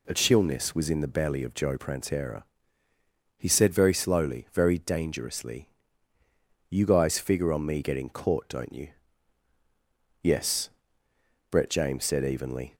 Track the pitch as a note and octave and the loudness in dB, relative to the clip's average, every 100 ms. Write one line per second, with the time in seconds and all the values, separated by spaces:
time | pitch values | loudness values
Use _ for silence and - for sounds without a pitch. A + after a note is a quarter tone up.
0 | - - - A#2 F2+ C2 - E2 D2+ D#2 | -6 -2 4 6 4 -2 -4 -2 -2 -2
1 | D2 D2+ D#2 C#2 B1 - C#2+ C2+ - C2+ | -2 -2 -2 -4 -6 -4 -4 -4 -6 -8
2 | - D2 C2+ G#1 - _ _ _ _ _ | -6 -6 -6 -10 -16 _ _ _ _ _
3 | _ _ _ _ F2+ - G#2 F2+ F#2+ F2+ | _ _ _ _ 0 4 4 6 4 4
4 | - F2 D2+ A#1+ - - F2 F2 - E2+ | 0 0 0 -4 -6 2 2 2 -2 -4
5 | D#2+ D2 A#1+ - A#1+ A#1 - _ _ _ | -4 -8 -10 -10 -10 -12 -14 _ _ _
6 | _ _ _ _ _ _ _ F#2+ G2+ F2+ | _ _ _ _ _ _ _ 0 6 6
7 | D#2+ - - F#2+ F2 D2+ D2+ D2+ C#2+ C2+ | 6 0 0 0 2 0 -2 -4 -2 -4
8 | C2 - - D#2+ - B1+ A#1+ B1 C#2+ _ | -6 -4 -2 -2 -4 -10 -8 -12 -14 _
9 | _ _ _ _ _ _ _ _ _ _ | _ _ _ _ _ _ _ _ _ _
10 | _ _ F2 C#2+ - - - _ _ _ | _ _ 0 0 0 -4 -6 _ _ _
11 | _ _ _ _ _ F2 - E2+ D2 C2 | _ _ _ _ _ 0 0 -2 -2 -2
12 | - C#2+ C2+ C2 B1+ B1+ B1+ | -2 -2 -2 -4 -6 -8 -10